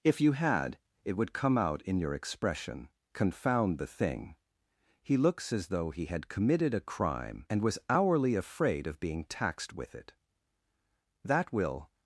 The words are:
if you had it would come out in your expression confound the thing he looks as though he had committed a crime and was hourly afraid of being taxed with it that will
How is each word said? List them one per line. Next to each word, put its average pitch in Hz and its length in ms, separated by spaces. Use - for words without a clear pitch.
if 156 160
you 151 120
had 135 460
it 98 80
would 104 200
come 131 260
out 78 240
in 95 160
your 73 160
expression 69 760
confound 104 640
the 73 80
thing 67 500
he 139 120
looks 151 380
as 101 140
though 85 240
he 80 140
had 85 220
committed 143 460
a 104 80
crime 62 720
and 104 100
was 107 160
hourly 151 460
afraid 92 540
of 78 120
being 80 260
taxed - 480
with 73 200
it - 200
that 160 300
will 73 380